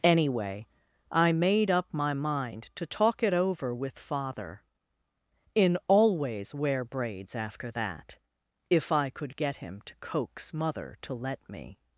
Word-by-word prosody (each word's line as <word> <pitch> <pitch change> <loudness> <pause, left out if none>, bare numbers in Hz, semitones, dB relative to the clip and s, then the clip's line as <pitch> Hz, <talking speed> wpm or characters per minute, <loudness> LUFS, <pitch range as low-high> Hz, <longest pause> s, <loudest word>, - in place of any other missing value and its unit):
Anyway, 120 -12 +3 0.4
I 165 +1 +6
made 190 +5 +4
up 180 0 +3
my 145 -1 0
mind 140 -6 -3
to 170 - -5
talk 220 +8 +2
it 205 -4 +4
over 175 -8 +1
with 135 +2 -6
father 135 -3 -6 0.9
in 185 -4 +6
always 160 - +4
wear 140 -3 0
braids 115 -6 -6
after 110 +1 -6
that, 105 -9 -6 0.5
if 170 -1 +3
I 145 -3 +3
could 140 0 -9
get 145 -2 -2
him 95 +4 -11
to - - -12
coax - - -5
mother 160 0 -4
to - - -7
let 130 +2 -5
me. - - -13
145 Hz, 145 wpm, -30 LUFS, 120-170 Hz, 0.9 s, I